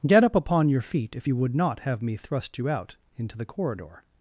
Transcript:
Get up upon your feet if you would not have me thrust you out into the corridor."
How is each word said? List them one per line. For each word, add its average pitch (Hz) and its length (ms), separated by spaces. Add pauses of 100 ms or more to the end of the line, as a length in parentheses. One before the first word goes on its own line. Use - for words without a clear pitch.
Get 202 200
up 233 100
upon 165 340
your 135 140
feet 113 340
if 120 140
you 135 80
would 127 220
not 160 240
have 120 240
me 113 140
thrust - 420
you 127 100
out 120 280 (200)
into 113 180
the 110 120
corridor." 101 560 (180)